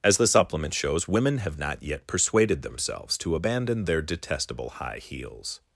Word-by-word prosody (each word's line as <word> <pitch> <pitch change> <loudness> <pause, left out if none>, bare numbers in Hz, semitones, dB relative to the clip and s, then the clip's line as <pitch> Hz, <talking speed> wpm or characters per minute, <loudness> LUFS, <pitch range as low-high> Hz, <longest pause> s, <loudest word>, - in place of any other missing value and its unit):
As 100 -1 +7
the 120 - +5
Supplement 75 -8 +4
shows, - - 0
women 130 +9 +2
have 95 -9 -6
not 75 0 -4
yet - - -7
persuaded 110 - +3
themselves - - -3
to 85 - -1
abandon 115 +6 0
their 85 -3 +1
detestable 80 +2 -5
high - - -9
heels. 65 -2 -10
95 Hz, 165 wpm, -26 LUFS, 75-115 Hz, -, As